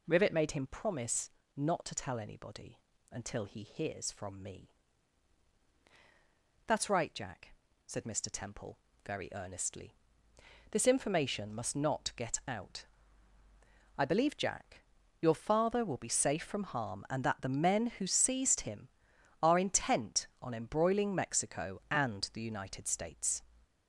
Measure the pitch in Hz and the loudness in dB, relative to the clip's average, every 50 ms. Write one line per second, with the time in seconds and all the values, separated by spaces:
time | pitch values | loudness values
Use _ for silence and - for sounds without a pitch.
0 | _ - 151 175 202 - - 160 156 151 - 151 135 - - - - 220 185 135 | _ 4 4 6 6 4 4 2 2 2 0 -4 -4 -4 -8 -4 -4 -4 -2 -2
1 | 117 117 - - - - _ _ _ _ _ 139 143 156 170 - - - - - | -4 -4 -4 -4 -6 -8 _ _ _ _ _ -2 0 0 0 0 -4 -8 -8 -6
2 | - 143 127 113 107 107 104 107 - 107 107 - 113 - 120 _ _ _ _ _ | -4 -4 -4 -4 -6 -8 -12 -12 -12 -12 -12 -12 -16 -16 -18 _ _ _ _ _
3 | _ _ - 120 117 - - 120 101 98 - 113 101 - - - 160 143 110 98 | _ _ -12 -10 -8 -4 -4 -4 -4 -4 -8 -12 -12 -10 -6 -4 -4 -4 -4 -4
4 | - - - - 107 101 98 98 95 98 95 92 - _ _ _ _ _ _ _ | -8 -8 -6 -6 -10 -10 -10 -10 -12 -12 -12 -14 -18 _ _ _ _ _ _ _
5 | _ _ _ _ _ _ _ _ _ _ _ _ _ _ _ _ _ - - - | _ _ _ _ _ _ _ _ _ _ _ _ _ _ _ _ _ -20 -20 -20
6 | - - _ _ _ _ _ _ _ _ _ _ _ - 226 214 - - 202 180 | -20 -20 _ _ _ _ _ _ _ _ _ _ _ 2 2 2 4 4 4 4
7 | 151 - _ - 107 92 85 _ - - - _ _ _ _ _ _ - - 127 | 4 0 _ -8 -8 -8 -8 _ -20 -20 -20 _ _ _ _ _ _ -8 -6 -6
8 | - 113 101 - - 110 - - 101 101 101 - 101 98 - _ _ _ _ _ | -6 -4 -4 -4 -4 -4 -6 -6 -8 -8 -8 -10 -12 -12 -12 _ _ _ _ _
9 | _ - 101 98 87 - - 101 90 92 92 90 - - - - 87 98 _ _ | _ -8 -6 -6 -6 -8 -8 -8 -8 -8 -8 -6 -6 -6 -6 -8 -14 -14 _ _
10 | _ _ _ _ _ _ _ - - - - - - - - 214 - 254 254 262 | _ _ _ _ _ _ _ -20 -20 -20 -20 -20 -16 -2 0 4 6 6 6 4
11 | - 226 190 165 143 120 - - 104 104 107 110 120 - - 143 147 151 123 - | 2 2 2 4 4 2 -2 -4 -6 -6 -6 -4 -4 -2 -2 2 2 2 0 0
12 | - - - - 117 110 - - - - 123 104 - - _ - - _ _ _ | -4 -8 -6 -6 -6 -4 -6 -6 -6 -6 -8 -8 -8 -10 _ -16 -16 _ _ _
13 | _ _ - - - _ _ - - - - - - _ - - - - _ - | _ _ -20 -20 -20 _ _ -20 -20 -20 -20 -20 -20 _ -20 -20 -20 -14 _ -2
14 | 143 127 170 214 277 294 - - - 107 101 - - _ - - _ _ _ _ | 2 2 4 4 4 2 0 0 -4 -4 -4 -6 -16 _ -20 -20 _ _ _ _
15 | _ _ _ _ - 160 160 - - - 214 220 226 226 226 240 233 190 131 - | _ _ _ _ 4 4 4 4 2 2 4 4 4 2 2 0 0 0 -2 -6
16 | - 117 - - - 147 147 170 - - - 208 196 - - 123 110 101 98 98 | -2 0 0 4 4 4 2 2 -2 -6 -6 -6 -6 -4 -4 -4 -2 -2 -6 -8
17 | 101 - 131 131 123 151 - - - 131 131 143 160 180 196 214 233 240 - - | -6 -4 -4 0 2 2 0 2 0 0 2 4 4 6 6 4 2 0 -2 -4
18 | 196 180 - - - - 262 262 262 254 - - - - 104 101 - - _ _ | -2 2 4 4 4 4 2 0 2 2 2 2 0 -8 -8 -10 -12 -20 _ _
19 | _ _ _ _ - _ _ _ - 160 170 180 190 196 - - - - 254 156 | _ _ _ _ -20 _ _ _ 6 6 6 6 4 2 2 0 2 4 2 2
20 | 110 95 - - - - _ _ - 127 120 113 117 110 - 151 165 185 196 202 | 0 -2 -4 -4 -4 -4 _ _ -8 -8 -6 -6 -6 -2 2 4 4 4 4 4
21 | 208 202 190 165 123 - - - - - - - 82 95 95 - _ _ 151 147 | 2 0 0 0 -2 0 0 -2 -2 -2 -6 -6 -6 -6 -6 -10 _ _ 2 2
22 | 143 123 104 98 - - - 113 113 113 110 101 98 92 - - 107 - - - | 2 2 0 -4 -6 -6 -6 -6 -6 -4 -4 -6 -6 -8 -10 -8 -2 -4 -2 -2
23 | 87 82 73 - - - - - - - - - - _ _ _ _ | -4 -10 -8 -4 -2 -2 -2 -2 -6 -14 -20 -20 -20 _ _ _ _